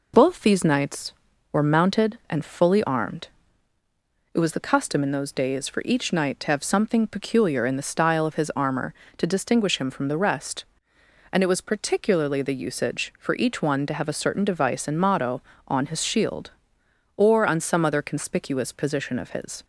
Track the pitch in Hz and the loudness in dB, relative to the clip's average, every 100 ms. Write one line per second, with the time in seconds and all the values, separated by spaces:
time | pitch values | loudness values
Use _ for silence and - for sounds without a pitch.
0 | _ 226 320 - 214 190 165 143 143 - | _ 6 6 4 2 4 4 2 0 -6
1 | - _ _ _ _ 151 147 156 185 220 | -14 _ _ _ _ 0 4 4 4 2
2 | 220 220 _ 151 - - 175 202 - 127 | 0 -2 _ -6 -6 2 4 4 2 -2
3 | 101 165 - _ _ _ _ _ _ _ | -2 -8 -16 _ _ _ _ _ _ _
4 | _ _ _ - 160 - - 285 - 147 | _ _ _ 0 0 -2 0 0 2 -2
5 | 139 143 143 - 131 131 - - - 247 | -2 -2 -4 -2 -2 -2 -4 -6 -2 -2
6 | - 170 143 127 - 143 - 196 214 233 | 0 -2 -2 -4 -2 -2 2 0 2 0
7 | 220 202 - 226 202 131 120 135 - - | -2 -6 0 2 2 2 0 -2 -4 0
8 | 165 160 156 160 151 - 135 131 160 - | 2 2 0 -2 -4 -2 -2 -2 -6 -12
9 | - - 170 196 - 240 196 - 135 - | -20 -6 -2 -2 2 2 2 -2 -6 -4
10 | 139 156 196 135 - - - _ _ _ | -4 0 0 -2 -6 -12 -14 _ _ _
11 | _ _ - 185 185 185 - 214 - 381 | _ _ -4 0 2 0 -2 -6 -2 -2
12 | - 175 143 139 135 131 123 - 123 - | 2 2 2 -2 -2 -4 -6 -4 -4 -4
13 | - _ - - 240 - 156 139 143 151 | -8 _ -4 0 0 0 0 0 -2 -4
14 | 151 147 147 - 202 170 131 127 - 156 | -4 -2 -2 0 -2 0 0 0 -4 0
15 | 190 190 123 127 _ - - 131 147 156 | 2 2 -2 -4 _ -20 -4 -2 -2 -4
16 | - 226 160 76 - _ _ _ _ _ | -2 -2 -2 -4 -14 _ _ _ _ _
17 | _ - 208 226 208 160 - 175 156 147 | _ 2 4 6 4 0 0 2 2 0
18 | - 143 - - - 135 117 - 143 147 | -4 -8 -4 -6 -4 -4 -4 -4 -2 -2
19 | - 123 - - - - | -2 -6 -6 -10 -10 -14